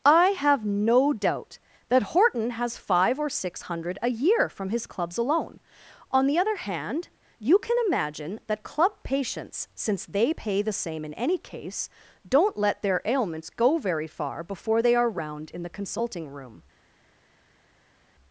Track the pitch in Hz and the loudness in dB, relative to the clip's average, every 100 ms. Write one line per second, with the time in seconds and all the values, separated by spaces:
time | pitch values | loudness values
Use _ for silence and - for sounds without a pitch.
0 | 277 330 359 381 285 277 214 202 214 247 | 8 8 6 4 2 2 2 0 4 4
1 | 277 226 185 139 - - _ _ _ 247 | 4 2 0 -2 -8 -20 _ _ _ 0
2 | 208 349 453 247 226 226 240 - - 175 | 4 4 4 2 -4 -4 -6 -6 0 2
3 | 190 262 302 - 180 - - 170 165 185 | 4 2 -2 -4 -6 -8 -8 -6 -4 -2
4 | 247 226 294 453 160 - 190 226 - - | -2 0 2 2 0 -2 -4 -4 -6 -8
5 | 175 175 240 320 - - _ - - - | -6 -2 0 -2 -2 -12 _ -20 -20 -20
6 | - 262 269 311 392 415 208 165 151 285 | -2 0 2 2 0 -2 -4 -4 -4 -6
7 | - _ _ _ 214 392 - 480 453 220 | -8 _ _ _ 2 2 4 0 2 0
8 | 151 151 151 202 - 214 - - 359 - | -2 -4 -8 -8 -6 -6 -4 0 0 0
9 | - 269 247 - 110 - - - - 196 | -4 -2 -2 -6 -10 -12 -12 -6 -2 -2
10 | - 196 247 320 220 196 208 196 175 160 | -2 0 0 0 -2 -2 -2 -4 -6 -6
11 | 151 - 262 370 - 139 160 - - _ | -8 -4 -2 -2 -4 -12 -10 -10 -10 _
12 | - _ - 269 403 - 208 - 196 180 | -20 _ 2 4 4 2 0 0 0 0
13 | - 269 196 160 - - 240 320 214 160 | 0 0 0 -4 -10 2 2 2 0 -2
14 | 160 - 143 120 170 196 - 220 233 240 | -4 -4 -6 -4 -8 -8 0 2 4 4
15 | 240 175 151 151 156 175 175 - 196 - | 2 -2 -6 -8 -8 -8 -8 -8 -6 -4
16 | 240 175 151 139 127 110 _ _ _ _ | -4 -4 -8 -10 -14 -16 _ _ _ _
17 | _ _ _ _ _ _ _ _ _ _ | _ _ _ _ _ _ _ _ _ _
18 | _ _ _ | _ _ _